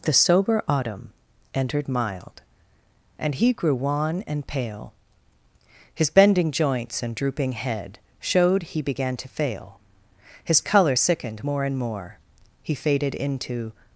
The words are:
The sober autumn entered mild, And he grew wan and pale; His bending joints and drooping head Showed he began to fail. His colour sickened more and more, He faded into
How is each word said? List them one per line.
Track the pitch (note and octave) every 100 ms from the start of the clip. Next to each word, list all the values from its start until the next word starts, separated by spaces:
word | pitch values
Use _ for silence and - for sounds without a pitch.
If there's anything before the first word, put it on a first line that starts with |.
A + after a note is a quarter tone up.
The | -
sober | C#3 - F3+ G3 A3 -
autumn | C#3 A#2 G2+ G#2+ _ _ _ _
entered | C3+ C3 D3 C3
mild, | B2 A2 F#2 - - _ _ _ _ _ _ _ -
And | D3+
he | C3+ A#3+
grew | A#3 E3
wan | B2+ C#3 C#3+ D#3 E3+
and | - D3 -
pale; | C#3+ A#2 G#2 A#2 _ _ _ _ _ _ _ _ - -
His | - D#3
bending | F#3+ G3+ F3+ D#3+
joints | C#3 D3 B2+ A#2+ -
and | A#2+
drooping | A2 C#3 C3+ C3
head | A#2 B2+ A2 F2 - _ _
Showed | - F#3 F3 F#3+
he | F3+ D#3
began | C#3+ B2+ C3 B2+
to | -
fail. | - C#3+ G2+ - - _ _ _ _ - -
His | - D#3+
colour | - G#3 E3
sickened | B2+ - E3 A#2 G#2+
more | C3+ C#3+
and | C#3 C3+
more, | A#2 G#2 F2+ - _ - - _
He | -
faded | C#3+ D3+ C#3+ C#3
into | - C#3+ C3+ - A#2+ A2+ - _